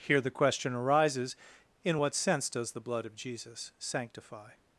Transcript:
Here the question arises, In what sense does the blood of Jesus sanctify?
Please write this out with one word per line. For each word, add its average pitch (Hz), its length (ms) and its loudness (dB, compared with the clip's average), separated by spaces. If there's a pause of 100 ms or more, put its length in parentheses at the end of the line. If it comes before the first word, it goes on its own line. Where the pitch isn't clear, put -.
Here 139 200 4
the 123 100 -2
question 131 420 2
arises, 131 640 2 (480)
In 165 160 2
what 143 160 2
sense 156 340 0
does 117 240 -4
the 120 80 -8
blood 117 240 -4
of 107 100 -12
Jesus 117 640 -12
sanctify? 113 760 -10 (260)